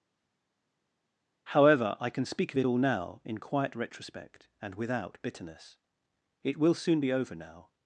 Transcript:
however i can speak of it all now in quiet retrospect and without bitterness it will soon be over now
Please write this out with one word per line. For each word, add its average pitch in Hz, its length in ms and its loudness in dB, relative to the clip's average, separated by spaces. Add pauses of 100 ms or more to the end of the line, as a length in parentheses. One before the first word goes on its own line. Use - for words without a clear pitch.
(1500)
however 139 500 6
i 123 80 -2
can 127 160 -2
speak - 280 -4
of 135 60 2
it 127 80 2
all 123 140 2
now 98 480 0
in 110 100 -6
quiet 139 400 -4
retrospect - 720 -12 (140)
and 98 140 -10
without 113 460 -6
bitterness - 540 -12 (680)
it 139 140 -4
will 160 180 2
soon 160 280 2
be 135 120 0
over 131 220 -2
now 82 380 -18 (140)